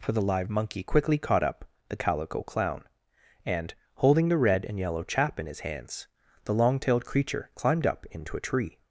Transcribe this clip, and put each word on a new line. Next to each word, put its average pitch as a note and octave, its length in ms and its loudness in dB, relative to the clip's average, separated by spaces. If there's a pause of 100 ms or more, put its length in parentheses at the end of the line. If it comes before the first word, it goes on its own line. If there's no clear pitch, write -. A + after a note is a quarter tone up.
For - 120 -2
the A2 80 2
live F#2+ 280 0
monkey G#2+ 320 -2
quickly D3+ 380 2
caught F#2+ 240 2
up - 200 -2 (260)
the - 60 -6
Calico E2 460 -2
Clown, F#2 440 -4 (600)
and, E2+ 260 -4 (260)
holding D3+ 320 6
the E3+ 80 4
red G2+ 280 4
and G#2 140 -6
yellow E2 240 -2
chap - 360 -2
in D#2+ 60 -6
his D2 140 -12
hands, C#2 480 -10 (380)
the G#2+ 100 0
long B2 240 4
tailed A#2+ 260 0
creature - 480 -2
climbed D#3 320 0
up - 240 -2
into - 260 -8
a - 60 -4
tree. A#2+ 380 -2 (120)